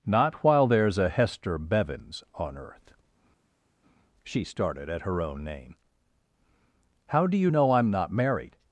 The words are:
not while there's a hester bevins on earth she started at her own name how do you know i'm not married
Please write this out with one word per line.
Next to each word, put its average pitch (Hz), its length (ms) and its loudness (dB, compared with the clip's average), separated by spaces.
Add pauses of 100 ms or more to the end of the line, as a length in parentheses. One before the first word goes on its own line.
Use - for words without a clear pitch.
not 120 380 0
while 147 220 6
there's 107 320 4
a 92 120 2
hester 95 500 -2
bevins 78 640 -4 (100)
on 143 240 -8
earth - 360 -18 (1300)
she - 180 -4
started 73 480 -6
at 82 120 -6
her 90 200 -4
own 73 220 -8
name 69 320 -14 (1300)
how 160 200 0
do 185 100 0
you 185 140 2
know 143 240 4
i'm 120 180 4
not 95 220 -2
married 110 440 -4 (160)